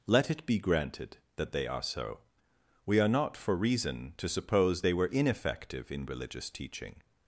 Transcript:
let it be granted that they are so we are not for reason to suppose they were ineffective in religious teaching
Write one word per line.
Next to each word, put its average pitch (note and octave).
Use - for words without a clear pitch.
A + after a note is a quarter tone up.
let B2
it D#3
be A#2
granted D#2+
that -
they C2+
are B1+
so A1
we G#2
are G#2
not C3
for -
reason F2
to F#2
suppose F#2
they F2+
were F2+
ineffective G#2+
in C#2+
religious B1+
teaching -